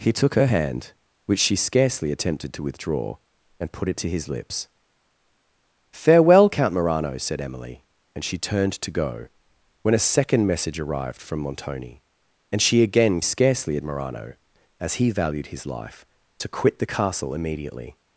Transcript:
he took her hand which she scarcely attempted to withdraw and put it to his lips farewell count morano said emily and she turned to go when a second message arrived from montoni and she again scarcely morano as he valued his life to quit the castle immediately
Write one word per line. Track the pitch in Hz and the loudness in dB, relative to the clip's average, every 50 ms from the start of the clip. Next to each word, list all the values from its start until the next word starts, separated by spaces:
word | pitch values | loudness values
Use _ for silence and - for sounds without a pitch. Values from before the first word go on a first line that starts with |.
he | - 113 | 2 0
took | 113 - 135 143 - | 2 2 0 2 4
her | 143 139 | 4 4
hand | 127 120 85 76 69 62 62 - - _ _ _ _ _ _ _ | 4 2 2 0 0 -4 -8 -10 -12 _ _ _ _ _ _ _
which | - 101 95 | -2 0 0
she | - - 101 | 2 0 0
scarcely | 92 - - - 123 135 127 - - 80 73 71 | -2 -2 2 4 4 4 4 0 -2 -4 -4 -4
attempted | - - 92 80 - - 69 - | -2 -2 -2 -2 -4 -6 -10 -8
to | - 76 | -6 -6
withdraw | 69 65 - - 82 78 65 55 52 - _ _ _ _ _ _ _ _ _ | -6 -6 -6 -4 -4 -2 -2 -4 -6 -10 _ _ _ _ _ _ _ _ _
and | 85 82 - | -10 -8 -6
put | - 85 90 | -6 -4 -4
it | 90 | -4
to | - - 85 | -4 -4 -4
his | 87 85 71 69 | -4 -4 -4 -6
lips | 69 58 - _ - - - _ _ _ _ _ _ _ _ _ _ _ _ _ _ _ _ _ _ _ _ _ _ _ _ _ | -8 -8 -8 _ -10 -10 -10 _ _ _ _ _ _ _ _ _ _ _ _ _ _ _ _ _ _ _ _ _ _ _ _ _
farewell | - - - 151 165 170 160 165 180 196 208 202 | -20 2 6 8 8 8 10 10 10 8 8 6
count | - 147 139 98 85 | 4 0 0 2 2
morano | 92 85 85 80 80 78 73 65 | 0 0 2 0 0 -2 -4 -6
said | 65 - - 78 69 | -6 -6 -6 -6 -6
emily | 71 67 64 62 60 62 62 - _ _ _ _ _ _ _ | -6 -8 -8 -10 -12 -12 -14 -16 _ _ _ _ _ _ _
and | - 73 | -10 -8
she | - 95 | -8 -6
turned | 90 - - 104 101 98 98 | -6 -4 -2 0 0 0 0
to | 95 - - 98 | -2 -6 -10 -6
go | 80 85 78 67 58 57 60 - _ _ _ _ _ _ _ _ _ _ | -4 -2 -4 -4 -4 -10 -14 -18 _ _ _ _ _ _ _ _ _ _
when | _ 107 113 | _ 2 2
a | 107 | 4
second | - - - 147 135 - 135 120 104 | 2 2 2 0 2 4 2 2 4
message | 95 87 82 - 82 76 80 | 2 0 0 -2 -6 -6 -6
arrived | 76 73 76 69 67 62 60 - | -4 -4 -4 -4 -4 -6 -8 -12
from | - - 80 76 | -10 -8 -6 -6
montoni | 73 69 69 - - 71 69 65 62 60 60 _ _ _ _ _ _ _ _ _ _ _ | -6 -6 -8 -8 -8 -8 -8 -8 -10 -14 -16 _ _ _ _ _ _ _ _ _ _ _
and | - 104 | -2 0
she | - - 117 117 | 0 4 4 4
again | 117 104 - 117 113 110 92 85 | 4 6 4 4 4 4 2 0
scarcely | - - - - 127 135 127 - - 78 76 71 | -2 -4 0 2 2 2 2 0 -4 -4 -4 -4
morano | 71 76 71 69 69 65 62 57 55 60 60 _ _ _ _ _ _ _ _ _ | -4 -6 -6 -6 -6 -8 -8 -10 -14 -14 -18 _ _ _ _ _ _ _ _ _
as | 87 82 - | -6 -6 -2
he | - 123 123 | 0 0 0
valued | 101 98 85 78 76 76 71 | 2 0 -2 0 -2 -4 -6
his | - - 69 - | -8 -12 -12 -10
life | 69 65 57 55 - - - - _ _ _ _ _ _ _ | -10 -10 -10 -10 -14 -16 -20 -20 _ _ _ _ _ _ _
to | - | -12
quit | - - - - 120 - - | -10 -6 2 2 2 2 2
the | 120 - - | -6 -4 0
castle | - 104 98 87 - - 69 65 | 0 0 0 -2 -4 -6 -6 -4
immediately | 80 82 80 78 73 73 67 - 62 60 64 - _ _ _ _ | -4 -4 -4 -4 -6 -8 -10 -10 -12 -14 -14 -16 _ _ _ _